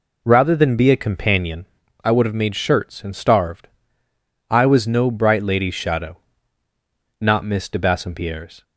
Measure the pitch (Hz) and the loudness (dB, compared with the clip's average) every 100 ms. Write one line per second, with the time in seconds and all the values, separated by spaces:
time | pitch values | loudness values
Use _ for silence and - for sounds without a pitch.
0 | _ _ 117 120 143 160 147 117 131 131 | _ _ 4 4 6 2 2 4 2 2
1 | 117 92 110 98 85 82 90 _ _ _ | -2 -2 0 0 -2 -10 -14 _ _ _
2 | 113 120 113 110 107 - - 127 - - | 0 2 0 -2 -4 -4 -2 -2 -2 -14
3 | 101 95 - 110 85 85 _ _ _ _ | -12 -4 2 2 2 -10 _ _ _ _
4 | _ _ _ _ _ 113 135 135 110 117 | _ _ _ _ _ 2 4 2 2 -2
5 | 127 107 110 110 101 95 92 - 92 82 | -2 0 0 0 0 -2 -4 -6 -6 -6
6 | 80 90 _ _ _ _ _ _ _ _ | -8 -16 _ _ _ _ _ _ _ _
7 | _ _ 107 107 104 101 - 95 92 90 | _ _ 0 0 -2 -6 -4 -4 -2 -2
8 | 92 85 85 80 85 - _ | -6 -8 -8 -10 -14 -20 _